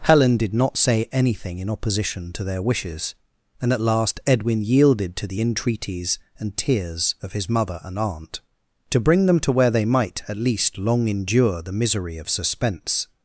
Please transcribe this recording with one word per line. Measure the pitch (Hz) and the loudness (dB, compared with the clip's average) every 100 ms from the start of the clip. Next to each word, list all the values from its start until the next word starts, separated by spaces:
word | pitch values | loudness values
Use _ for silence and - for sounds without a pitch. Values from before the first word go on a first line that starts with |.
Helen | - 156 127 117 | 6 6 6 2
did | 107 | 0
not | 110 127 - | 0 0 0
say | - 113 113 | 0 0 0
anything | 131 127 110 95 87 | 0 0 0 -6 -6
in | 95 | -6
opposition | 110 113 104 101 98 87 | -4 -2 -2 -2 -6 -8
to | 85 | -6
their | 95 95 | -4 -2
wishes; | 104 120 92 80 - - _ _ _ _ | -2 -2 -4 -8 -10 -12 _ _ _ _
and | 120 | 0
at | 123 | 0
last | 113 113 113 - - | 2 2 0 -2 0
Edwin | 123 110 113 | 2 2 -2
yielded | 107 131 143 113 92 90 | 2 6 6 4 -2 -6
to | 95 | -8
the | 95 | -2
entreaties | 117 113 127 113 - 90 92 - _ - | -2 0 -2 -4 -6 -8 -6 -8 _ -8
and | 107 - | -6 -4
tears | - 117 87 82 - - | -2 -2 -2 -4 -6 -6
of | 92 | -8
his | 107 85 | -6 -2
mother | 113 95 85 | -2 -2 -6
and | - 95 | -8 -4
aunt, | 107 78 80 - _ _ _ _ _ | -4 -6 -12 -16 _ _ _ _ _
to | 123 | 2
bring | 110 180 190 | 4 4 6
them | 170 | 4
to | - | 4
where | 127 123 | 4 4
they | 113 107 | 4 2
might, | 127 104 - - | 2 0 -6 -8
at | 104 | -2
least, | 123 107 - - | 0 0 -4 -2
long | 101 120 113 | 0 2 2
endure | 101 95 117 120 87 | -2 2 4 4 0
the | 90 | -6
misery | 101 117 110 87 80 | -2 0 -2 -4 -8
of | 78 | -6
suspense. | - - - 120 85 - - - _ | -4 -4 -2 -4 -4 -6 -6 -8 _